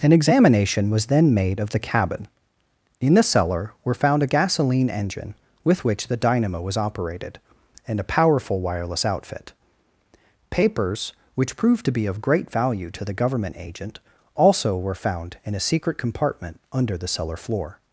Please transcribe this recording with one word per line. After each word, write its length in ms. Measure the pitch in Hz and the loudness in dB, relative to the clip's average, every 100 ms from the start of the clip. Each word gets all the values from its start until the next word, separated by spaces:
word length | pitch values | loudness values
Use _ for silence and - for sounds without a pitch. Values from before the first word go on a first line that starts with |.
An 80 | 147 | 6
examination 760 | 165 147 262 196 107 98 - 101 | 6 6 6 6 6 2 0 0
was 180 | 107 110 | 0 2
then 240 | 143 160 | 4 6
made 280 | 107 92 101 | 4 2 -2
of 100 | 104 | -2
the 100 | 107 | -4
cabin. 480 | - 113 95 - - _ _ _ _ _ _ _ | -2 0 0 -4 -12 _ _ _ _ _ _ _
In 140 | 131 | 4
the 80 | 190 | 4
cellar 520 | 233 - 85 87 104 - | 6 2 2 -2 -4 -8
were 80 | 123 | -6
found 300 | 123 143 147 | 0 2 2
a 40 | 139 | 2
gasoline 640 | 147 185 - 135 131 127 | 2 0 0 0 2 0
engine 460 | 104 101 - - - _ _ | -2 -6 -6 -12 -14 _ _
with 220 | 160 180 | 0 2
which 240 | 120 101 - | 2 -2 -4
the 80 | |
dynamo 460 | 117 117 123 107 87 | 0 2 2 0 -4
was 160 | 92 104 | -4 -4
operated, 640 | 104 - 85 87 - - _ _ _ - | -4 -4 -8 -6 -12 -14 _ _ _ -20
and 140 | - 110 | -6 -6
a 60 | |
powerful 560 | 95 - 165 139 - 95 | -2 2 4 2 0 -4
wireless 440 | 90 87 87 87 | -2 -4 -4 -2
outfit. 460 | 113 92 - - - _ _ _ _ _ _ _ _ _ _ | -2 -4 -8 -16 -16 _ _ _ _ _ _ _ _ _ _
Papers 600 | - 214 214 95 107 - _ _ | 0 0 0 -4 -4 -10 _ _
which 220 | - 131 - | -4 -4 0
proved 280 | 233 240 | 2 2
to 60 | - | 0
be 140 | 120 | -2
of 160 | 104 101 | -2 -4
great 280 | 131 165 180 | 0 0 0
value 420 | 113 127 104 87 | -2 -2 -2 -8
to 120 | - | -8
the 100 | 98 | -8
government 440 | 95 123 131 95 80 | -2 -2 -2 -6 -8
agent 400 | 85 85 101 - _ _ _ | -14 -12 -12 -14 _ _ _
also 420 | - 175 190 113 92 | 4 4 4 -2 -2
were 180 | 95 | -4
found 400 | 92 110 87 85 - | -4 -4 -6 -10 -12
in 80 | - | -8
a 120 | 101 | -6
secret 320 | - 160 - - | -2 -2 -4 -6
compartment 640 | 117 - 147 - 85 - _ | -6 -2 -4 -4 -12 -14 _
under 260 | 131 120 90 | -2 -2 -2
the 120 | 87 | -6
cellar 280 | - 80 82 | -6 -6 -8
floor. 420 | - 107 78 - _ | -6 -6 -6 -12 _